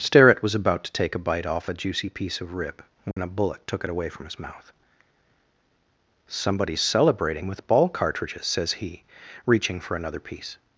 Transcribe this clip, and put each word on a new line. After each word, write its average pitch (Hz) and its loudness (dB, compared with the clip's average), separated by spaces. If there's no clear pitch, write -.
Sterrett 131 8
was 107 0
about 95 2
to - -12
take 87 -2
a 90 -4
bite 85 -2
off 82 -4
a 92 -6
juicy 95 -6
piece 95 -8
of 85 -10
rib 82 -8
when 101 -6
a 90 -4
bullet 95 -2
took - -4
it 85 -6
away 85 -4
from - -12
his - -14
mouth. - -14
"'Somebody's 98 0
celebrating 92 2
with 95 -10
ball 143 6
cartridges,' - -4
says - -2
he, 90 -10
reaching 104 4
for - -6
another 80 -6
piece. - -14